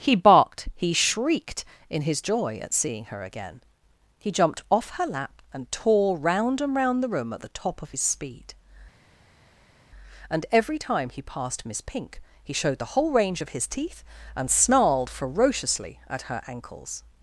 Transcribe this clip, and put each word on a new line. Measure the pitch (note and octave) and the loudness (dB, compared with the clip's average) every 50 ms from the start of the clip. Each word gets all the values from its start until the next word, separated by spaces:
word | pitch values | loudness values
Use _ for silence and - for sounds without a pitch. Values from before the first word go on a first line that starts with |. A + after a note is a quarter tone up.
He | - C#4+ B3+ | 4 4 4
barked, | F3+ - G#3+ F#3+ D#3+ - - - - - - - | 8 10 10 10 10 8 6 -2 -12 -10 -10 -6
he | - F#3 E3+ E3+ | -2 -2 0 2
shrieked, | - - - - G#3+ B3 D#4 E4 A#3 _ - - - - - - - - | 2 2 2 0 0 0 0 0 -2 _ -8 -12 -12 -12 -14 -20 -20 -14
in | _ - D#3 | _ -6 -2
his | C#3 D#3+ D3+ - | -2 0 -2 -2
joy | - - G#3 A#3+ G3 A#2 A2 G2 | 0 -2 0 0 0 -4 -4 -6
at | - - | -6 -4
seeing | - - - D3+ A#2 G#2+ A2+ - | -4 -2 -2 -2 -4 -6 -10 -10
her | G#2+ G2+ | -10 -10
again. | F#2+ F#2+ - A2 G2 F2+ D#2+ B2 _ _ _ _ _ _ _ _ _ _ _ | -10 -10 -10 -10 -10 -10 -12 -16 _ _ _ _ _ _ _ _ _ _ _
He | _ - G#3+ | _ -8 -4
jumped | F3 - F3 D#3 - - - _ | 2 4 2 2 2 -4 0 _
off | G3 A3 - - | 0 0 0 -4
her | - - F4+ | -4 -4 -4
lap | D#4 F3 C3+ C#3 - - - - - | -2 -2 -6 -6 -8 -12 -20 -20 -14
and | - - B3+ - | -12 -12 -10 -8
tore | - - - A3+ A3 G3+ G3 G3 F#3 | -10 -2 2 4 4 6 4 2 0
round | D3+ C#3 E3 F3+ G3+ A3 B3 C4+ C4 | 0 0 0 2 2 0 0 0 -2
and | D4 C#4 C4+ | -2 -2 0
round | C4+ C4 B3+ B3+ B3+ B3+ | 0 2 2 2 0 0
the | B3 | 0
room | G3+ D3 A#2 A2+ A2+ | -2 -2 -2 -4 -6
at | - | -8
the | - - | -10 -14
top | _ - - F#3+ - - | _ -6 -6 -6 -6 -6
of | D#3+ - | -14 -10
his | - - | -6 -4
speed; | - - - - D3+ C3+ A#2+ - - - - - _ _ - - - - _ _ _ _ _ _ _ _ _ _ _ _ _ _ _ _ _ _ _ _ - - - - - - - - | -2 -2 -4 -4 -8 -12 -12 -16 -18 -20 -20 -20 _ _ -20 -20 -20 -20 _ _ _ _ _ _ _ _ _ _ _ _ _ _ _ _ _ _ _ _ -20 -20 -20 -20 -20 -20 -6 -4
and | D#3+ D#3+ - - | -2 -2 0 4
every | - A3+ A3 - D#4 | 4 4 4 2 -6
time | D4+ - - A#3 E3 C3 A#2+ | -6 -2 -2 -2 -2 -2 -4
he | - - | -8 -12
passed | B2+ - - D3 B2+ B2+ - - - | -14 -10 -6 -6 -6 -6 -6 -8 -10
Miss | A#2 G#2+ - | -10 -10 -8
Pink | - - - C4 D3 - - - - - - - | -10 -8 -8 -8 -8 -8 -14 -18 -18 -18 -20 -18
he | - - | -12 -6
showed | C#3+ - - D3+ C3 | -6 -2 0 0 -2
the | - A#2 - | -2 -6 -2
whole | - C4+ D4+ E4 | 0 0 0 4
range | C#4 A#3 G#3 F#3+ F3+ - | 4 4 4 2 -2 -6
of | D#3 - - | -6 -8 -6
his | B2+ - | -6 -6
teeth | - - C4+ D4+ F4 - - - - - - - - - | -6 -4 -6 -6 -6 -8 -14 -20 -20 -20 -18 -18 -10 -6
and | - C3 B2+ | -6 -2 0
snarled | - - - - B3+ C4+ A3+ E3 C#3 C3 B2+ B2 | 2 2 4 4 6 6 6 4 4 2 0 -4
ferociously | - - C#3 C3 C3+ F#3 B3 C#4+ - - - A#2+ - - G2+ E2 - - - - | -6 -8 -8 -4 2 2 2 2 2 -2 -4 -4 -4 -4 -6 -12 -14 -16 -10 -8
at | - C3 - | -8 -8 -6
her | - B2+ A2 - - | -8 -8 -8 -8 -10
ankles. | B2 A#2+ - - - C3+ C3+ - - - - - - _ | -12 -12 -12 -14 -16 -16 -14 -14 -14 -14 -16 -20 -20 _